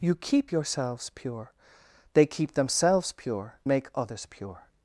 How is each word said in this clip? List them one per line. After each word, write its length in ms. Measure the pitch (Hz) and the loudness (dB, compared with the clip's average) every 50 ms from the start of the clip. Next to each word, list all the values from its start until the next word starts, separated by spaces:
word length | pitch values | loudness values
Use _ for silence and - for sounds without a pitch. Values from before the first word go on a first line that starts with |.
| 175 | 2
You 120 | 170 175 | 0 0
keep 360 | - - - 277 285 277 - | 0 0 2 2 2 2 2
yourselves 600 | 175 160 147 - - 147 131 123 120 117 - - _ | -2 -2 -2 -2 -4 -4 -4 -4 -6 -8 -12 -16 _
pure. 380 | - - 131 120 113 107 - _ _ _ - - - _ _ _ _ _ _ _ | -10 -8 -8 -8 -8 -12 -14 _ _ _ -20 -20 -20 _ _ _ _ _ _ _
They 120 | 151 151 | 6 6
keep 280 | - - - 156 143 - | 6 2 -4 -4 -2 0
themselves 580 | 151 135 127 - - 170 175 190 185 170 - | -2 0 0 0 2 4 4 4 4 0 -2
pure 480 | - - - 127 113 98 98 113 - _ _ 135 | -12 -10 -6 -4 -4 -4 -6 -10 -16 _ _ 0
make 200 | 139 135 131 - - | 0 0 0 -4 -6
others 320 | 139 120 104 117 104 - | -6 -6 -6 -8 -14 -14
pure. 400 | _ - - 101 98 92 - - _ _ _ | _ -14 -14 -14 -14 -14 -16 -20 _ _ _